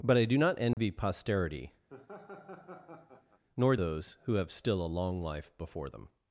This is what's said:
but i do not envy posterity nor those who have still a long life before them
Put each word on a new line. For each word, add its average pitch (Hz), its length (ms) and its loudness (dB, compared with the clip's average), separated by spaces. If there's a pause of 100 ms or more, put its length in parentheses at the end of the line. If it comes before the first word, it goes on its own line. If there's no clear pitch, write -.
but 123 140 6
i 117 80 8
do 120 120 4
not 165 220 4
envy 117 320 2
posterity 87 800 -2 (1800)
nor 131 180 4
those 85 520 -2
who 117 100 0
have 95 160 0
still 95 340 -2
a - 20 -2
long 90 360 -2
life 76 340 -8
before 78 320 -8
them 57 220 -14 (200)